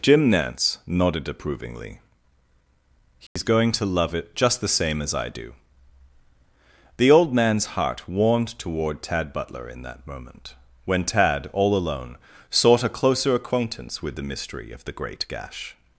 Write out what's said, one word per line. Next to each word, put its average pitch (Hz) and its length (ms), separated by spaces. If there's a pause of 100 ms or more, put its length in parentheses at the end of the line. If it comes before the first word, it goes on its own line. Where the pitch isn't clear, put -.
Jim 143 300
Nance 71 560
nodded 85 420
approvingly. 58 680 (1200)
"He's - 240
going 113 300
to - 120
love 85 300
it - 180
just 123 260
the 107 80
same 78 320
as 73 140
I 62 160
do." 58 240 (1400)
The 127 140
old 156 240
man's 113 420
heart 71 320
warmed 113 380 (100)
toward 78 460
Tad 82 280
Butler 62 380
in 62 140
that 62 240
moment, 65 480 (300)
when 92 200
Tad, 78 480
all 101 240
alone, 69 400 (320)
sought 120 340
a 120 60
closer 131 460
acquaintance 120 680
with 69 160
the 69 60
mystery 67 500
of 58 140
the 71 80
great 55 340
gash. - 480 (240)